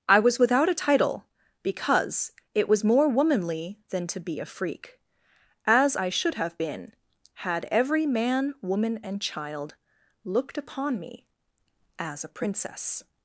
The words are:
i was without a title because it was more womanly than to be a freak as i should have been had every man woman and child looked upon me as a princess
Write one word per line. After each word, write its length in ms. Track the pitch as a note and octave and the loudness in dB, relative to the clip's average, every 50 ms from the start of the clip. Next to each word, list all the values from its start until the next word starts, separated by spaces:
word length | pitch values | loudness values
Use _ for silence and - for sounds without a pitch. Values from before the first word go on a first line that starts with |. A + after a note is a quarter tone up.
| _ - | _ 6
i 100 | G3 G#3+ | 6 8
was 200 | G#3 A#3+ A#3+ - | 8 4 6 6
without 300 | B3+ A3+ B3 B3+ D4+ F4+ | 4 4 6 4 4 2
a 60 | F4 | 0
title 520 | - - - C#4+ - D3+ - - G3+ _ _ _ _ _ _ _ _ | 0 2 2 4 4 4 0 0 -8 _ _ _ _ _ _ _ _
because 680 | _ G3 F#3+ - - - B3+ D#3 - - - - - - _ - _ _ _ | _ -6 -6 -4 0 2 2 2 2 0 -4 -6 -8 -8 _ -20 _ _ _
it 140 | G#3+ - - | -2 2 2
was 160 | G#3+ G3+ G#3 | 2 2 4
more 240 | G#3+ A#3 C4 D4+ D4+ | 4 4 4 4 4
womanly 680 | A#3 B3 D4+ D#4+ D4 G#3+ F3 E3+ E3 D#3+ E3 F3+ G#3 _ _ _ | 2 2 2 2 2 0 0 -2 -4 -6 -6 -10 -12 _ _ _
than 160 | - F3+ F3 E3+ | -6 -6 -6 -6
to 120 | - F#3 | -8 -8
be 200 | E3 F3+ D#3 - | -6 -6 -6 -6
a 60 | D3 | -8
freak 540 | - - - F#3 E3+ - - - - _ _ _ _ _ _ _ _ _ _ _ _ _ _ _ | -10 -8 -6 -6 -6 -6 -8 -14 -20 _ _ _ _ _ _ _ _ _ _ _ _ _ _ _
as 300 | - A3+ B3 C#4 C#4+ - | 4 4 4 4 2 0
i 160 | - F#3 F#3 | -2 -4 -2
should 260 | F#3 - - E4+ - | -4 -2 -2 -2 -2
have 220 | G#3 E3 E3+ - | -2 -6 -6 -4
been 380 | - E3 D#3 C#3 F#2+ F2 - _ _ _ _ _ _ _ _ _ - | -6 -6 -6 -4 -8 -12 -14 _ _ _ _ _ _ _ _ _ -8
had 260 | - F#3+ E3+ E3+ - - | -4 -4 -4 -4 -2 2
every 360 | - A3 B3+ C#4 D4+ D#4 D#4+ | 2 2 2 4 2 0 2
man 480 | D4 B3 A3 A3+ B3 B3+ C4 C4+ C#4+ C#4 _ | 0 0 0 0 0 0 0 0 -2 -6 _
woman 360 | - F3+ F#3+ G#3 A3 A3+ A#3 A3 A3 | -4 -2 0 0 0 0 -2 -6 -6
and 160 | F#3+ G3 G3+ | -8 -6 -6
child 540 | - - - D#3+ D3+ D3 D3+ D3 C#3+ D3+ - _ _ _ _ _ _ _ _ _ _ | -6 -6 -6 -6 -8 -6 -6 -8 -8 -10 -10 _ _ _ _ _ _ _ _ _ _
looked 340 | F3 F#3 A#3 C#4 - - D4+ | -2 -2 -2 -2 -2 -8 -10
upon 400 | C#4 - - C4+ C4+ D4 C4 F#3+ | -10 -8 -8 -6 -4 -4 -4 -4
me 260 | E3+ - - - _ _ _ _ _ _ _ _ _ _ _ _ _ _ _ - | -6 -12 -14 -18 _ _ _ _ _ _ _ _ _ _ _ _ _ _ _ -8
as 260 | E3+ D#3+ D3 D3 - | -8 -8 -8 -10 -12
a 40 | - | -14
princess 760 | _ - - G#3 G3 - - - - - - - - - - _ _ _ | _ -4 -4 -4 -4 -4 -8 -10 -12 -12 -12 -10 -12 -12 -14 _ _ _